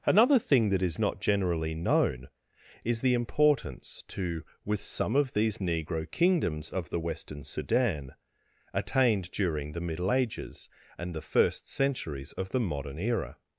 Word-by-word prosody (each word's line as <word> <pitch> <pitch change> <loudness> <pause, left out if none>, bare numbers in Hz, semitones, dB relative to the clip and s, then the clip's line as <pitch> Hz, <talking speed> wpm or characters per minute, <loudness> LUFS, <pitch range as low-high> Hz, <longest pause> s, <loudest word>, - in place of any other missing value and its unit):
Another 245 +7 +7
thing 125 - +3
that 95 -1 +1
is 90 -4 0
not - - 0
generally 85 -6 +1
known 65 -5 +1 0.6
is 115 0 0
the 130 -1 +3
importance 125 - +1
to 85 -4 -3 0.2
with 105 0 -1
some - - 0
of 140 -2 +2
these 105 0 +1
Negro 80 -2 -2
kingdoms 120 - +1
of 90 -3 -3
the - - -1
Western 80 -3 -5
Sudan 75 - 0 0.6
attained 110 -9 +2
during 75 -6 -1
the 85 - -4
middle 85 +2 -1
ages 125 -3 -1 0.3
and 85 0 -5
the 80 - -4
first - - +1
centuries 85 - -1
of 95 0 -4
the 130 - 0
modern 70 - -3
era. 115 +6 -2
95 Hz, 150 wpm, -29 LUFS, 80-120 Hz, 0.6 s, Another